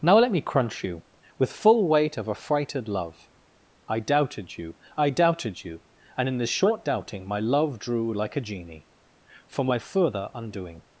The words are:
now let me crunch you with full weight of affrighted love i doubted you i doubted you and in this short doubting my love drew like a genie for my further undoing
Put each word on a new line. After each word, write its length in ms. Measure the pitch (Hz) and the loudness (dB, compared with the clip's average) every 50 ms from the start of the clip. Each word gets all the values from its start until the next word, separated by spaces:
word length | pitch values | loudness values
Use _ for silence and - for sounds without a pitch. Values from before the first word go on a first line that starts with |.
now 160 | - 165 196 | 6 6 6
let 140 | 226 247 254 | 6 6 4
me 100 | 208 160 | 2 -2
crunch 420 | - - - 139 120 107 - - - | -2 2 0 2 0 0 -4 -6 -6
you 200 | 95 87 82 - _ _ _ _ - _ | -6 -6 -8 -12 _ _ _ _ -20 _
with 140 | _ 131 - | _ -2 -2
full 360 | - - - 214 233 233 202 | -2 4 6 6 6 6 4
weight 300 | 160 156 151 156 156 - | 4 4 4 4 2 -2
of 100 | - 101 | -4 -4
affrighted 600 | 110 104 - - - 151 147 147 - - 135 113 | -4 -6 -6 -2 -2 0 0 0 -2 -6 -6 -4
love 420 | 107 101 95 85 82 - _ - _ _ _ _ _ _ _ _ _ _ _ _ | -2 -4 -4 -4 -6 -10 _ -20 _ _ _ _ _ _ _ _ _ _ _ _
i 120 | - 110 117 | -4 -4 -4
doubted 580 | 107 - 143 147 147 123 - - 95 85 - | 0 2 2 2 2 0 -4 -12 -12 -12 -10
you 180 | - 85 82 - _ _ - - | -10 -10 -10 -12 _ _ -10 -2
i 120 | - 151 147 | 0 0 0
doubted 540 | 131 - 170 165 165 - - 117 92 - - | 4 4 4 4 4 0 -4 -8 -8 -8 -12
you 180 | 85 82 82 _ _ _ _ _ _ - | -12 -12 -14 _ _ _ _ _ _ -4
and 100 | - 127 | -2 -2
in 100 | 131 131 | -2 0
this 120 | 123 120 113 | -2 -2 -2
short 340 | - - 185 208 226 - - | 0 2 2 2 2 0 -2
doubting 440 | 147 131 104 92 - - 95 95 | -2 -2 -2 -4 -8 -12 -10 -6
my 120 | 95 104 104 | -4 -4 -2
love 380 | 110 113 131 143 156 151 131 | 0 2 2 2 2 0 -2
drew 360 | 107 - 123 120 117 113 117 110 | -8 -4 -2 -2 0 0 -2 -2
like 220 | 104 107 107 - | -2 -2 -2 -2
a 60 | 147 | -6
genie 460 | 123 104 104 92 85 82 80 78 _ _ _ _ _ _ _ _ _ _ - - _ | -4 -4 -8 -10 -10 -14 -16 -18 _ _ _ _ _ _ _ _ _ _ -20 -20 _
for 160 | _ - - 131 | _ -4 -2 0
my 140 | 131 127 | 0 0
further 520 | 120 - - - 190 180 143 104 98 98 - - | -2 -4 -4 0 2 2 2 0 -4 -8 -8 -10
undoing 500 | 120 117 110 98 101 92 87 82 82 _ _ _ _ | -10 -12 -10 -8 -8 -10 -10 -12 -18 _ _ _ _